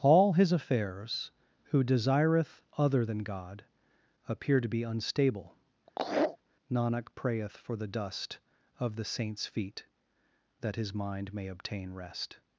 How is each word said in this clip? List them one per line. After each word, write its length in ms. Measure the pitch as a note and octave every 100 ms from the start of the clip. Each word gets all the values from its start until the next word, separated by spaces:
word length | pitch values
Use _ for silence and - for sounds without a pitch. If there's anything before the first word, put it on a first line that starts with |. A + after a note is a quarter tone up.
All 320 | C#3 E3 G3+
his 180 | E3 F#3
affairs 760 | E3+ - A#2+ G2+ F#2 G#2+ - - _ _ _
who 180 | _ C#3+
desireth 800 | B2 B2+ A2+ C#3 D#3+ E3 D#3 - _
other 300 | - D3 C3
than 160 | A2+ G#2+
God 460 | G#2+ F#2+ F2+ G#2 - _ _ _ _ _ -
appear 320 | A2 - C3+
to 80 | A#2
be 120 | A2+
unstable. 760 | A#2 A2+ - - C3+ G2+ F#2 _ _ _ _ - - - - - _ _ _
Nanak 360 | B2 A#2+ A#2 A#2
prayeth 420 | - B2+ A2+ G#2 -
for 180 | -
the 120 | A2 G#2
dust 520 | A2 G2+ - - - _ _ _ _
of 180 | B2 G#2+
the 80 |
saints 420 | G#2+ - A2 G#2+ -
feet 380 | - G2 - - _ _ _ _ _ _ _
that 140 | A2 G2+
his 160 | G#2
mind 440 | G2+ G2+ G2 F#2+ G2+
may 100 | F#2+
obtain 460 | F#2 - G#2 F#2
rest. 480 | F#2 F2+ - - - _